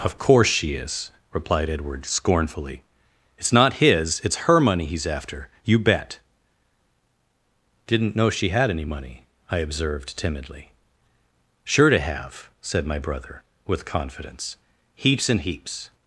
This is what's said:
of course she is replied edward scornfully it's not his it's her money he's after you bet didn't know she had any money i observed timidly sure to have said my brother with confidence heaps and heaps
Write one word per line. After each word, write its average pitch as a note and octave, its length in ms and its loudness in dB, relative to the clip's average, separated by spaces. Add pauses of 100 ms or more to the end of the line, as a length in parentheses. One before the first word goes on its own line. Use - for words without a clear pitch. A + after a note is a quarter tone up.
of - 140 -2
course B2 300 6
she - 260 -2
is - 380 -8 (200)
replied D#2 380 0
edward C#2+ 360 -6
scornfully D#2 800 -2 (540)
it's - 160 -2
not B2+ 200 6
his E2+ 500 2
it's - 240 -2
her E3+ 120 6
money F#2 280 2
he's D#2+ 180 -6
after D2 440 -8 (140)
you A2+ 140 4
bet G2+ 420 0 (1700)
didn't A2+ 300 0
know A2 140 4
she G2+ 180 -2
had A#2 220 0
any D#2+ 160 -4
money C2+ 400 -10 (260)
i F#2 80 0
observed D2 580 -4
timidly C#2+ 560 -8 (920)
sure D3+ 260 6
to A2+ 80 4
have C#2+ 500 -6 (120)
said D#2+ 260 -2
my D2+ 140 -2
brother C#2+ 420 -8 (240)
with F2+ 180 -4
confidence - 720 -8 (380)
heaps - 340 2
and A2 120 2
heaps - 500 -10 (160)